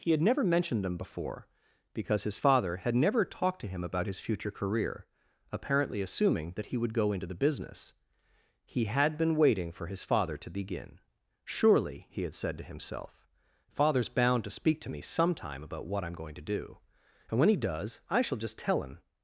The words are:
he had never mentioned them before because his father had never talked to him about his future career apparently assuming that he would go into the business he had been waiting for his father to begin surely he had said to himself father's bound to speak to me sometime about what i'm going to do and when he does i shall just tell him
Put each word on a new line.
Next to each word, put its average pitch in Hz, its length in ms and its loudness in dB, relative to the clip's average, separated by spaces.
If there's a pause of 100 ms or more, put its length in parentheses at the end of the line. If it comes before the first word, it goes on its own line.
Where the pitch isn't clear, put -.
he 170 100 0
had 151 100 4
never 247 220 4
mentioned 170 400 2
them 90 140 -2
before 78 500 -6 (460)
because 107 300 0
his 101 160 -4
father 107 400 4
had 117 180 0
never 196 300 4
talked - 340 -2
to - 80 -6
him 92 160 -4
about 90 220 -2
his 95 120 -4
future - 340 -2
career 98 540 -2 (460)
apparently 120 480 -2
assuming 98 520 0
that 104 140 -6
he 123 120 -4
would 113 160 0
go 107 180 2
into 92 140 -2
the 87 80 -6
business 131 580 -2 (760)
he 117 200 0
had 143 320 0
been 160 180 2
waiting 101 360 4
for 98 160 -8
his 95 140 -6
father 87 360 0
to - 120 -12
begin 90 500 -8 (440)
surely 110 640 2
he - 140 -4
had 82 120 -4
said 80 220 -4
to 80 140 -10
himself - 580 -10 (400)
father's 143 400 2
bound 123 380 2
to 101 40 -6
speak 156 300 0
to - 100 -8
me 73 120 -6
sometime 85 600 -2
about 80 240 -8
what 98 160 -2
i'm 85 120 -6
going 80 220 -8
to 76 140 -10
do 80 280 -4 (520)
and 117 80 2
when 165 120 6
he 202 80 4
does 92 500 -2
i 220 140 2
shall 131 160 -2
just 110 200 -6
tell 165 240 0
him 67 180 -10 (240)